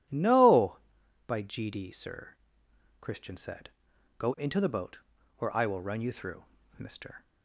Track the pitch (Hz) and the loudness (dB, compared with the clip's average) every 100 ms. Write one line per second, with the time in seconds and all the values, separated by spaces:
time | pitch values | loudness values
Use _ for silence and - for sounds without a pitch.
0 | _ 143 196 262 254 139 98 - _ _ | _ -2 4 8 10 10 6 -2 _ _
1 | _ _ - 113 98 - 107 98 95 - | _ _ -6 -6 -4 -6 -6 -6 -10 -12
2 | - 82 - _ _ _ _ _ _ _ | -12 -12 -16 _ _ _ _ _ _ _
3 | - 107 - 90 - 87 - _ _ _ | -10 -8 -10 -12 -10 -12 -16 _ _ _
4 | _ _ 117 131 143 196 196 107 90 - | _ _ -2 -2 -2 0 0 -2 -6 -14
5 | _ _ _ _ 113 107 113 95 95 107 | _ _ _ _ -4 0 0 -2 -4 -4
6 | 120 - 90 82 - _ _ - 101 - | -4 -6 -10 -12 -18 _ _ -16 -14 -14
7 | - - _ _ | -16 -18 _ _